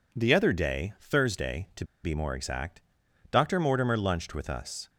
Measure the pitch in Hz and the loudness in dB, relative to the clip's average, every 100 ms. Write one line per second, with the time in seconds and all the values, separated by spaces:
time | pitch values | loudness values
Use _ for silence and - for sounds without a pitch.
0 | _ 110 117 170 202 87 76 67 92 - | _ -2 4 4 4 2 0 0 -4 -8
1 | - 147 127 92 65 64 95 - 82 _ | 0 2 2 0 -4 -4 -10 -10 -12 _
2 | 87 76 76 65 - 64 71 - _ _ | -4 -2 -2 -4 -6 -6 -8 -12 _ _
3 | _ _ - 117 151 185 151 131 123 113 | _ _ 0 2 2 0 2 2 2 2
4 | 98 85 - 76 - 64 - - - | 2 0 -2 -8 -6 -8 -8 -12 -14